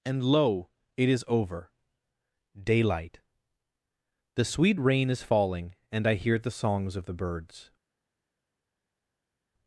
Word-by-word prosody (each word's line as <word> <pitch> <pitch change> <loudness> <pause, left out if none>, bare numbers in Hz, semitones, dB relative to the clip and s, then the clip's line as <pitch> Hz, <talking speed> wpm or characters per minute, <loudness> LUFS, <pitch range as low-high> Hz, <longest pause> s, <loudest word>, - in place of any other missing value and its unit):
and 130 0 -3
lo! 125 - +3 0.3
It 130 0 +3
is 130 -2 +1
Over! 90 -7 -2 0.9
daylight! 100 -5 0 1.1
the 120 - +1
sweet 165 - +3
rain 135 0 +3
is 125 -2 -2
falling 95 -5 0 0.2
and 110 +1 -1
I 110 - +5
hear 115 +4 +1
the 125 +3 -5
songs 100 -3 -2
of 95 -1 -9
the 95 - -8
birds. 85 -2 -8
110 Hz, 120 wpm, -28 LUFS, 90-125 Hz, 1.1 s, I